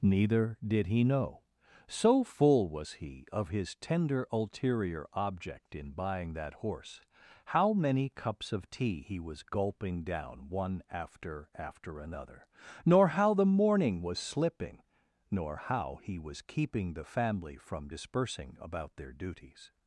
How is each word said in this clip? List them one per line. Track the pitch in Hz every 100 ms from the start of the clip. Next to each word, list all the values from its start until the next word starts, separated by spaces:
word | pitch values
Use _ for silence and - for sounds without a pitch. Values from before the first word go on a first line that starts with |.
Neither | 101 98 107 113 113 110 107
did | 110 92
he | 117
know, | 123 135 107 - _ _ _ - -
so | - 220 262
full | 240 - 147 135 90
was | 76 76
he | - 73 65 -
of | 101 92
his | 101 90
tender | - - 165 160 135 127
ulterior | 113 110 - 131 117 95 80 -
object | 95 101 90 - - _
in | - 73
buying | 73 95 92 85
that | 80 76
horse, | - 110 92 - - _ _ - -
how | - 160 202
many | 208 147 131 135
cups | - 117 104 -
of | 107 -
tea | - 123 82
he | - 92
was | 82 73
gulping | - 104 98 - 98 87
down | 80 85 65 - 67
one | 92 92 92 -
after | 87 82 - 87 76 76
after | - 78 - - 76
another, | 76 76 67 60 - _ - -
nor | 165 180 185
how | 156 208
the | 202
morning | 196 196 208 208 139 87
was | 87 90
slipping, | - - 160 _ - - _ _ _ _ _
nor | 98 78 76
how | - 127 71 69
he | - 90
was | 76 71
keeping | - - 151 117 90
the | 78
family | 76 - 117 104 80 71
from | - 82 71
dispersing | 80 - 123 123 - 71 -
about | 85 85 76 -
their | 67
duties. | 65 92 - 64 - - _